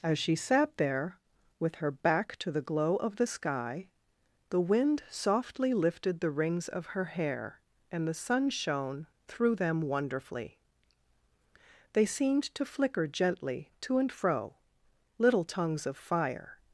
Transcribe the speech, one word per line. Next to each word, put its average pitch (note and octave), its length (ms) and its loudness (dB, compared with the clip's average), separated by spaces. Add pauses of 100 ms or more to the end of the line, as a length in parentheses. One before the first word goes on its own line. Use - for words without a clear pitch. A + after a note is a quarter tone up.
As D#3+ 140 2
she D#3+ 180 2
sat C#4+ 420 2
there C#3 420 0 (400)
with E3 160 0
her D3 160 0
back E3 460 2
to - 140 -4
the D3 100 0
glow D#3 340 2
of G#3 220 -2
the A#3+ 100 2
sky, C#3 640 -6 (640)
the F3+ 100 2
wind B3 500 2
softly B3 640 0
lifted E3+ 460 0
the E3 100 0
rings D#3+ 380 0
of F3 200 -6
her F#3 180 -4
hair C#3+ 540 -4 (320)
and E3 160 -2
the E3 60 -2
sun C4 360 -2
shone C#3 560 -4 (220)
through A#3 280 0
them E3 260 0
wonderfully. C3+ 760 -4 (1300)
They G#3+ 140 6
seemed C#4 380 2 (100)
to C#4+ 100 -4
flicker C4 440 0
gently D3 640 -2 (100)
to B3+ 160 0
and C4 140 2
fro, C3 440 -2 (640)
little A3+ 260 4
tongues E3 420 -2
of C3+ 100 -4
fire. - 640 -4 (140)